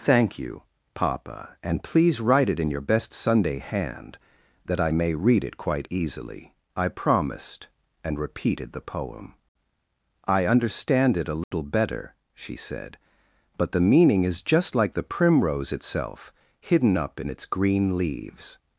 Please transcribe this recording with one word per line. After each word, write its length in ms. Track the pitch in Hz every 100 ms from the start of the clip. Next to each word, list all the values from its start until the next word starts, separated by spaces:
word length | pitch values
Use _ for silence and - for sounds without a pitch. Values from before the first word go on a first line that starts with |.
"Thank 360 | - 123 110 -
you, 240 | 64 52 _ _ _
papa. 640 | - 82 65 - 53 - -
And 220 | 90 85
please 360 | - 165 170 127
write 300 | 110 135 110
it 100 | 80
in 120 | 78
your 100 | 71
best 320 | 69 110 -
Sunday 460 | - - 113 85 67
hand, 580 | - 104 76 57 53 - _ _ _ _
that 140 | - 87
I 100 | 82
may 240 | 80 85
read 300 | 78 104 113
it 140 | 62 -
quite 300 | - 73 69
easily." 640 | 90 80 65 58 52 - _ _
I 120 | - 92
promised, 800 | - 156 113 71 52 - - - _ _ _
and 140 | 80 73
repeated 560 | 76 - 117 85 62
the 80 | 67
poem. 540 | - 85 65 55 53 _ _ _ _ _ _ _ _ _
"I 220 | - 95 90
understand 680 | 120 113 - - 131 131 90
it 120 | 76
a 80 | 78
little 260 | 85 85
better," 520 | 73 110 101 58 - _ _
she 220 | _ -
said; 420 | 58 - 60 52 - _ _ _ _ _ -
"but 140 | 87
the 80 | 90
meaning 420 | 92 143 170 98
is 180 | 90 87
just 320 | - 160 175
like 220 | 123 107
the 100 | -
primrose 680 | - - 170 156 87 71 69
itself, 580 | 67 - 87 57 50 - _ _ _
hidden 340 | - 170 120 90
up 240 | 73 -
in 100 | 69
its 140 | 64
green 540 | - 92 98 98 98 92
leaves. 600 | 87 60 52 - - - _